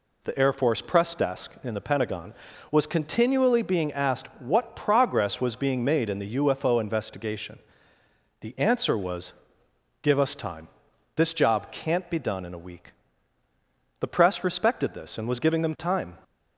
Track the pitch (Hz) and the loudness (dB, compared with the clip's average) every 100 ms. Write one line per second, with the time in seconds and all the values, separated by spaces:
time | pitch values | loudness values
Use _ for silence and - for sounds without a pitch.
0 | _ _ - 135 139 - 123 110 - 170 | _ _ -6 2 2 4 0 0 2 2
1 | 170 - 90 92 - - 131 104 - 143 | 2 -2 -2 -2 -12 -10 -6 -6 -2 0
2 | 123 90 87 - - - - 151 - 170 | 0 -2 -8 -16 -20 -20 0 0 2 -2
3 | 151 - 240 269 254 240 180 180 151 139 | -2 0 2 4 4 2 2 0 0 0
4 | 139 127 - - 123 185 - - - 220 | 0 0 -6 -14 0 0 0 -8 2 4
5 | 247 123 101 - 123 110 139 127 123 151 | 4 2 0 0 -2 0 -2 0 2 0
6 | 110 101 101 123 143 135 131 120 107 110 | 0 -2 -4 0 0 2 2 2 2 -2
7 | - - 107 107 - - _ _ _ _ | -4 -8 -6 -6 -10 -14 _ _ _ _
8 | _ _ _ _ 110 131 156 247 - 113 | _ _ _ _ -14 0 2 2 0 0
9 | 90 90 - - _ _ _ _ _ _ | -2 -4 -8 -14 _ _ _ _ _ _
10 | 147 143 139 - 101 80 80 _ _ _ | 2 4 2 -2 -8 -10 -16 _ _ _
11 | _ - 165 - 127 107 - - - 175 | _ 0 0 4 4 4 -2 -8 -2 -2
12 | 180 165 117 95 90 87 90 87 - _ | -2 -4 -2 -4 -6 -10 -12 -16 -18 _
13 | _ _ _ _ _ _ _ _ _ _ | _ _ _ _ _ _ _ _ _ _
14 | 135 - 175 - 185 - 226 - 127 87 | -6 4 4 4 -4 0 0 0 -4 -4
15 | 80 - 110 120 156 160 160 156 170 190 | -10 -8 -4 0 2 2 -2 -4 -4 -4
16 | 87 87 _ _ _ | -4 -14 _ _ _